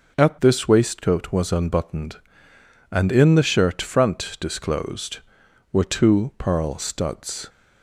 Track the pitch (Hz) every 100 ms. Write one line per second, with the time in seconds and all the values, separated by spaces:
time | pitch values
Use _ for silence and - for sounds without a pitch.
0 | _ - 151 - 127 127 - 110 120 -
1 | - 85 - 92 87 85 85 85 - 80
2 | 78 - _ _ _ _ _ _ _ 92
3 | 92 117 151 160 143 - 90 - - 135
4 | 123 85 - - - - - 71 - -
5 | - - _ _ _ _ _ 95 90 -
6 | 117 101 123 _ - 85 78 67 - -
7 | 80 - - - - _ _ _